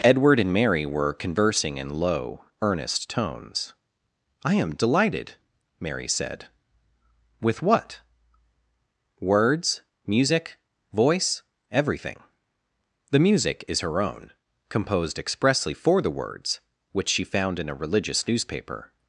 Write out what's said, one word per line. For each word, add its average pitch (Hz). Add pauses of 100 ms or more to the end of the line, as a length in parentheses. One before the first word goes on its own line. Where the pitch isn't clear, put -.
Edward 131
and 92
Mary 95
were 73
conversing 87
in 69
low, 78 (180)
earnest 95
tones. 95 (680)
"I 180
am 101
delighted!" 127 (440)
Mary 65
said. - (960)
"With 113
what?" - (1200)
"Words, 110 (240)
music, 135 (360)
voice, 143 (280)
everything." 113 (960)
"The 139
music 156
is 85
her 82
own, 65 (380)
composed 92
expressly 131
for 180
the 80
words, 52 (300)
which -
she -
found 95
in 76
a 73
religious 78
newspaper." 67 (140)